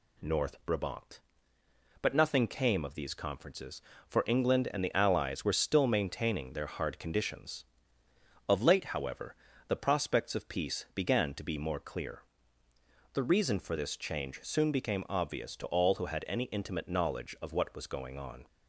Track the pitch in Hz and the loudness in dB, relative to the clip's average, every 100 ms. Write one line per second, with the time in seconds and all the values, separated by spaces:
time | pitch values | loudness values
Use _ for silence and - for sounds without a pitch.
0 | _ _ 90 78 71 - - 80 73 62 | _ _ -2 0 0 -4 -2 -2 -2 -6
1 | _ - _ _ _ _ _ _ _ - | _ -20 _ _ _ _ _ _ _ -2
2 | 131 139 156 135 117 - 131 98 73 - | 2 4 4 4 2 2 2 2 0 -4
3 | 71 - 76 69 80 - 65 - - - | -6 -4 -6 -6 -10 -10 -12 -12 -18 -20
4 | - 113 - 123 123 131 123 98 92 95 | -2 0 2 2 4 2 2 -2 -2 2
5 | 101 87 67 69 104 - - 151 131 107 | 4 4 2 0 0 0 4 4 4 2
6 | 95 - 113 92 65 73 76 - 78 - | 0 -2 0 0 -4 -6 -6 -2 -4 -2
7 | 82 82 - - - - - _ _ _ | -2 -2 -2 -8 -12 -14 -16 _ _ _
8 | _ _ _ - - 98 123 190 - 80 | _ _ _ -10 0 4 6 4 2 -4
9 | 67 - - - - - - 104 - 143 | -4 -6 -10 -12 -20 -20 -4 -2 2 0
10 | - 120 - 107 - - 71 - - - | 2 0 0 -6 -4 -4 -4 -6 -6 -4
11 | 90 127 76 71 78 76 78 73 - 90 | 2 2 2 -4 -4 -2 -2 -4 -6 -6
12 | 67 55 _ _ _ _ _ _ _ _ | -6 -10 _ _ _ _ _ _ _ _
13 | _ - 127 196 156 98 - 82 73 - | _ -2 4 4 4 0 0 -2 -2 -4
14 | - 78 67 - - - 156 139 127 98 | -4 -4 -4 -8 -2 2 4 2 0 -2
15 | - 95 82 71 57 - - 90 90 98 | 0 -2 0 -4 -8 -8 -2 4 4 4
16 | 85 78 - 107 123 104 - 90 - 90 | 0 -4 -4 -4 -2 -4 -2 -4 -2 0
17 | 82 64 60 - 78 82 - 73 - 69 | 0 -2 -8 -10 -4 -2 -2 -6 -8 -8
18 | 65 67 67 60 - _ | -6 -8 -10 -12 -18 _